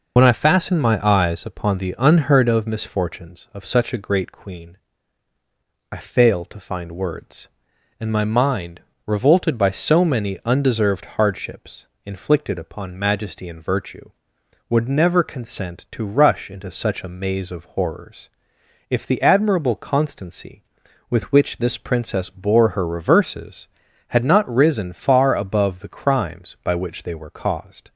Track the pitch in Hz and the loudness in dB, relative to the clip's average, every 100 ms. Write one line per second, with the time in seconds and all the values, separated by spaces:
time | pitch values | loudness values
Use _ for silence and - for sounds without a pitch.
0 | _ 123 127 117 151 180 - 175 123 107 | _ 6 6 4 2 2 0 0 2 2
1 | 104 101 87 85 - - 107 95 92 - | 2 2 2 -2 -8 -4 -2 -2 -4 0
2 | 135 170 143 139 120 117 107 110 - 98 | 4 4 4 2 4 0 0 -6 -4 -4
3 | 87 - 85 90 - 101 - 120 - 110 | -4 -6 -16 -18 -18 -16 -2 0 0 -8
4 | - 98 92 - 104 90 85 95 _ _ | -2 -2 -2 -10 -14 -14 -16 -20 _ _
5 | _ _ _ _ _ _ _ _ _ 90 | _ _ _ _ _ _ _ _ _ -16
6 | - - 120 90 85 101 - 92 85 85 | -4 4 4 2 -6 -16 -8 -8 -8 -6
7 | 92 82 - - - _ _ _ _ _ | -6 -6 -14 -20 -20 _ _ _ _ _
8 | 110 110 107 113 139 113 87 85 _ _ | -4 -2 0 2 0 -2 -6 -14 _ _
9 | - 104 127 180 - 120 98 - - 160 | -4 0 4 4 2 0 0 0 0 2
10 | 175 123 101 95 113 135 135 113 104 98 | 2 0 -2 -4 0 2 2 2 0 0
11 | - - 104 98 - - - - _ _ | -6 0 0 0 -12 -14 -20 -20 _ _
12 | - 98 - 151 - 90 78 - 92 92 | -14 -12 0 0 0 -8 -8 -12 -10 -4
13 | 101 104 101 - 87 82 80 98 - - | -2 -2 -4 -10 -12 -10 -4 -4 -4 -20
14 | - _ _ _ _ _ _ 117 117 139 | -20 _ _ _ _ _ _ 0 2 0
15 | 175 180 - 131 113 - 90 87 _ - | 2 2 -2 -8 -10 -8 -8 -10 _ -8
16 | 104 110 147 95 - 95 95 - 110 - | -4 4 4 2 -10 -12 -10 -4 -4 -4
17 | 90 90 95 95 90 87 - - 87 80 | -10 -6 -4 -4 -4 -10 -8 -4 -4 -4
18 | - - - _ _ _ _ _ _ 123 | -16 -20 -20 _ _ _ _ _ _ -6
19 | - 127 139 196 214 185 135 110 - 139 | -2 0 4 4 2 0 0 -4 -2 0
20 | 151 - 90 - - - _ _ _ _ | 0 -6 -14 -14 -18 -20 _ _ _ _
21 | _ 120 - 143 - - 120 - - 123 | _ -2 4 2 2 -2 -4 -4 -2 -2
22 | 117 95 95 - 101 113 110 98 85 85 | -2 -4 -6 -6 2 4 4 2 -4 -4
23 | 82 180 - - 85 - - _ _ _ | 2 2 2 -8 -14 -18 -20 _ _ _
24 | _ 120 123 190 196 120 160 117 90 - | _ -2 4 2 2 4 4 2 -6 -4
25 | - 131 135 98 98 104 101 92 95 - | 2 4 4 0 0 0 0 -2 -16 -4
26 | - 135 87 - - - 92 87 90 - | -2 0 -4 -10 -18 -8 -4 -2 -4 -8
27 | 87 82 78 - 104 82 92 - _ | -10 -10 -12 -6 -4 -4 -8 -20 _